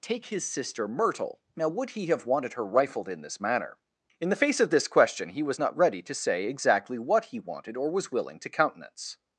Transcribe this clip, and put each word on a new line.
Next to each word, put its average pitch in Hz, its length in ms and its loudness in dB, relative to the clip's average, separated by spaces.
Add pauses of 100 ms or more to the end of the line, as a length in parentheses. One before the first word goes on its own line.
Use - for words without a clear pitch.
Take 233 260 -4
his 196 160 -4
sister - 440 -6
Myrtle, 151 520 -2 (160)
now 160 140 -2
would 226 220 -4
he 196 160 -6
have 156 180 0
wanted 127 280 0
her 117 120 -4
rifled 113 420 2
in 87 140 -8
this 73 180 -12
manner? 104 380 -2 (420)
In 170 100 -2
the 196 60 2
face 285 240 4
of 208 100 4
this 147 180 4
question 110 420 4
he 135 140 -6
was 139 160 -2
not 139 180 -2
ready 143 260 2
to 143 120 -10
say 95 320 -2
exactly 120 520 2
what 185 280 0
he 117 140 -10
wanted 90 380 -10
or 147 120 -2
was 185 220 -4
willing 85 280 -4
to 123 100 -12
countenance. - 680 -4 (200)